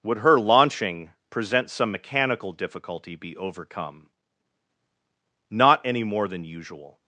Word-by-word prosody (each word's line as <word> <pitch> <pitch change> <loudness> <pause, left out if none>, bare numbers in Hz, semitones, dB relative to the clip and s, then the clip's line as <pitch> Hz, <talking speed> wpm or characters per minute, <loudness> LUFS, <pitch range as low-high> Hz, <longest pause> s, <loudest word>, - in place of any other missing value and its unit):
Would 115 +3 -3
her 160 +1 +6
launching 105 - +2 0.2
present 120 +3 -2
some 110 -4 -3
mechanical 120 -1 -3
difficulty 85 +1 -11
be 85 0 -16
overcome? 75 -5 -12 1.4
Not - - +5
any 120 -2 -2
more 105 -1 -3
than 90 -3 -11
usual. 80 -3 -17
100 Hz, 120 wpm, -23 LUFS, 85-120 Hz, 1.4 s, her